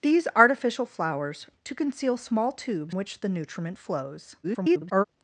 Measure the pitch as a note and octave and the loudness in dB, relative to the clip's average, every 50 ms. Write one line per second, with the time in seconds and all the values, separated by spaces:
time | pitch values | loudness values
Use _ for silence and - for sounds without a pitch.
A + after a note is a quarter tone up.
0 | - D4 D#4 F4 D#4+ - - G#3+ A#3 A#3+ C4+ - - A#3+ A3+ - A#3+ A#3+ - - | 2 4 2 4 2 2 6 8 8 8 6 2 -2 -2 -2 -2 -8 -8 -4 -4
1 | E3+ D#3+ D3+ C#3+ D3 C#3+ D3 - - - _ _ _ - C#4 - D#4 C#4+ B3 - | -4 -2 -2 -4 -4 -6 -8 -10 -16 -20 _ _ _ -14 -6 -2 -2 -2 -2 -2
2 | C#4 C4 B3 A#3+ - - A#3 A3 A3+ B3+ B3 - - C4 G#3+ D#3+ D3+ E3 F3 F#3 | -2 -2 -2 -2 -2 -2 0 0 0 0 -4 -6 -6 -4 -4 -4 -4 -4 -4 -6
3 | G3 - - - - G3+ F#3 E3+ D#3 - - - E3 E3 F#3+ - - - F3+ C#3+ | -6 -6 -8 -6 -4 -2 -2 -2 -4 -6 -8 -8 -6 -8 -8 -10 -8 -6 -4 -4
4 | C3+ C#3 D3 D#3 - - - _ - E3+ A3+ - F#3 D#4+ F4 - D#3 F3 F#3+ F#3+ | -4 -8 -12 -16 -18 -20 -20 _ -6 -4 -2 0 2 2 2 2 0 0 2 2
5 | G3+ _ _ _ | 2 _ _ _